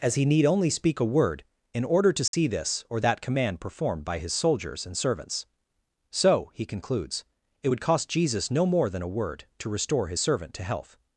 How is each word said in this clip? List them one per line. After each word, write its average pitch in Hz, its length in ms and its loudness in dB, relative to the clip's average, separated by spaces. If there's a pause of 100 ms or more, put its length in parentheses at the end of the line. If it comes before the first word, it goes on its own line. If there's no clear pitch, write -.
As 127 140 0
he 139 100 2
need 147 220 6
only 175 240 4
speak - 280 0
a 127 60 4
word 113 380 2 (300)
in 120 120 0
order 185 260 4
to 151 120 -2
see 160 240 2
this 92 420 -2
or 117 100 -2
that 117 220 2
command 123 400 -2
performed 95 420 -4
by 85 140 -4
his 80 160 -6
soldiers 87 540 0
and 90 100 -8
servants, - 480 -4 (640)
so, 160 460 2
he 113 100 -6
concludes, 101 600 -6 (380)
it 135 80 2
would 127 120 0
cost - 300 0
Jesus 139 400 0
no 156 160 2
more 175 240 2
than 90 120 -4
a 87 60 -6
word 92 380 -6 (120)
to - 120 -8
restore 104 380 -2
his 90 120 -4
servant 95 380 -2
to - 80 -10
health. 90 340 -8 (200)